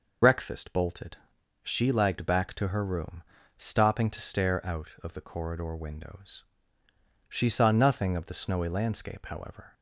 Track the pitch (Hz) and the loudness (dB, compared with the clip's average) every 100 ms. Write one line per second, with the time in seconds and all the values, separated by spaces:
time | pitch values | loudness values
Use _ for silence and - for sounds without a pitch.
0 | _ _ 123 127 - - - 92 87 - | _ _ 4 4 -4 -6 -4 0 -2 -4
1 | - - _ _ _ _ - - 123 117 | -14 -16 _ _ _ _ -6 0 2 4
2 | 101 90 85 90 92 - 98 104 101 90 | 2 0 0 0 0 -4 -2 -2 -2 -4
3 | - 87 - _ _ _ - - 107 107 | -4 -12 -18 _ _ _ 0 4 4 4
4 | 113 - - - 92 92 90 82 76 - | -2 0 -2 0 2 0 -2 -6 -8 -12
5 | 82 - - 87 82 85 82 80 78 78 | -10 -10 -10 -8 -6 -6 -6 -6 -8 -10
6 | - 92 - - _ _ _ _ _ _ | -12 -14 -12 -14 _ _ _ _ _ _
7 | _ _ _ - 120 - 113 110 135 - | _ _ _ -2 2 6 6 6 4 4
8 | 95 90 76 - - 92 85 90 113 104 | 0 -2 -4 -6 -2 -2 0 -2 0 -2
9 | - - - 82 - - - _ | -4 -12 -10 -10 -10 -14 -20 _